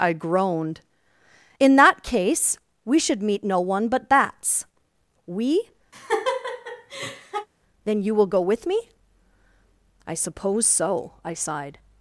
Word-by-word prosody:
I 175 -2 +3
groaned." 165 -1 -3 0.8
In 270 0 +7
that 290 +7 +8
case 235 - +1 0.3
we 285 +8 +3
should 305 - -1
meet 210 0 -2
no 185 -3 0
one 195 +5 -2
but 255 +1 -3
bats."" 275 0 +2 0.6
We? 275 - -2 2.1
Then 215 -1 -1
you 215 +2 -2
will 210 -1 +4
go 190 0 0
with 210 - -2
me?"" 425 +6 -2 1.2
I 160 - -8
suppose 195 +6 -2
so," 170 -1 +2
I 165 - -8
sighed. 145 -3 -7
200 Hz, 120 wpm, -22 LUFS, 175-255 Hz, 2.1 s, that